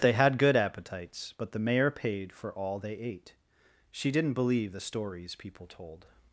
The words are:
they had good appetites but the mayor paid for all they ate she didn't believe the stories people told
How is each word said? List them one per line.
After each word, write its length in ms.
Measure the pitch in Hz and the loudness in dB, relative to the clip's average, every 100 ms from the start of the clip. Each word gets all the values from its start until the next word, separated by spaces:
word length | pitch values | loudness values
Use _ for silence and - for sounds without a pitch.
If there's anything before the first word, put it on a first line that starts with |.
they 120 | 123 | 4
had 260 | 110 139 127 | 6 6 6
good 160 | 143 | 6
appetites 800 | 127 101 - - 92 87 - - - | 6 2 -4 -10 -10 -10 -12 -14 -10
but 140 | 110 | -6
the 80 | - | -2
mayor 320 | 110 123 143 | 2 4 2
paid 420 | - 117 101 95 | 0 -4 -4 -8
for 180 | - 104 | -10 -10
all 280 | 98 95 101 | -6 -6 -4
they 140 | 107 | -8
ate 420 | 107 120 92 - _ _ _ _ _ _ | -8 -8 -10 -14 _ _ _ _ _ _
she 180 | - 139 | -4 0
didn't 240 | 147 160 | 2 2
believe 400 | 123 123 123 104 | 2 2 2 0
the 80 | 95 | -8
stories 560 | - 113 104 90 87 | -6 -4 -4 -8 -12
people 320 | - 95 - 90 | -12 -14 -14 -18
told 400 | - 85 82 - - _ | -14 -14 -16 -20 -20 _